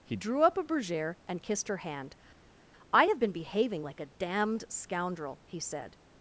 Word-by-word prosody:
He - - -5
drew 245 +8 -1
up 335 +3 +7
a 380 - +1
bergère 175 - -2
and 180 -2 -6
kissed 210 -1 -1
her 205 -2 -2
hand. 145 -6 -9 0.8
"I - - +10
have 430 - +3
been 230 -5 +2
behaving 185 +1 -1
like 145 +3 -11
a 150 -3 -10
damned 210 +4 -1
scoundrel," 175 -6 -4
he 175 - -10
said. 160 - -7
185 Hz, 185 wpm, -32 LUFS, 165-225 Hz, 0.8 s, I